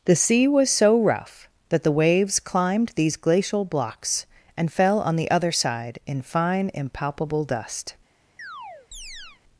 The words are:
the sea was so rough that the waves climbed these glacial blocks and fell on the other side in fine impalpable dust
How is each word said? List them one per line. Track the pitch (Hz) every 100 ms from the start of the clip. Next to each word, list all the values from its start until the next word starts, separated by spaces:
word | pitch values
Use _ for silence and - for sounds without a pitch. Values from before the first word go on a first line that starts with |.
the | -
sea | 175 - 233 269
was | 285 269
so | - 208 233
rough | 202 110 - - - _ _
that | 165
the | 156
waves | 147 160 180 196 -
climbed | - 185 180 208 233
these | - 156
glacial | - 165 175 196 208
blocks | 190 147 113 - - - - - _ -
and | 165
fell | - 190 208
on | -
the | 165 156
other | 175 170
side | - 135 117 120 - -
in | 139
fine | - 165 170 190 196
impalpable | - 135 - 143 - 147 151
dust | 147 120 98 - - - _ _ _ _ 1077 1077 880 640 508 - 1077 - 1077 1077 _